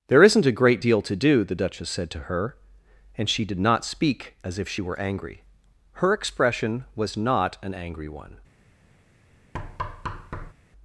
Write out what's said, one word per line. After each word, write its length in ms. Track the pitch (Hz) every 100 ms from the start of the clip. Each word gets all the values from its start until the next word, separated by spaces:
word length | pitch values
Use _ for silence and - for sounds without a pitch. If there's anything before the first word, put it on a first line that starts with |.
| _
"There 160 | 131
isn't 220 | 202 220
a 60 | 139
great 300 | 110 127 117
deal 220 | 117 110
to 140 | - 98
do," 280 | 143 135
the 120 | 92 92
Duchess 340 | 92 - 82
said 200 | - 82
to 80 | 82
her 360 | 78 90 113 - - - _ - - -
and 80 | 107
she 160 | -
did 160 | 101 92
not 240 | 104 117
speak 540 | - - 160 123 - _ -
as 120 | 90
if 80 | 92
she 160 | -
were 200 | 90 -
angry. 420 | 98 95 - 50 _ _ _ _ _
Her 200 | - 180
expression 720 | 208 - - 127 - 113 117 131
was 220 | - 104 107
not 420 | 113 123 92 -
an 100 | 101
angry 340 | 95 87 82 76
one. 300 | 73 50 - - _ _ _ _ _ _ _ _ _ _ - - - - - - - - - - _ _ -